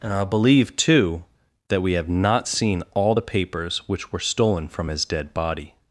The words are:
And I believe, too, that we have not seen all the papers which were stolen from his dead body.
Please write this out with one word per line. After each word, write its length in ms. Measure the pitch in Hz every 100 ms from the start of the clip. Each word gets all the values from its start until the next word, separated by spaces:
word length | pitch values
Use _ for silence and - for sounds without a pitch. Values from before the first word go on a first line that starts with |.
And 120 | 107
I 100 | 98
believe, 520 | 98 110 120 139 117
too, 480 | - - 160 90 85 - _ _ _ _
that 120 | 98
we 120 | 92
have 160 | 87 82
not 380 | 90 98 117 -
seen 360 | - 110 87 -
all 220 | 101 101
the 100 | 113
papers 580 | - 101 90 85 85 - -
which 240 | 95 -
were 80 | 92
stolen 480 | - - 110 90 76
from 220 | - 82
his 160 | 78
dead 280 | - 78 73
body. 440 | - 82 78 73 _ _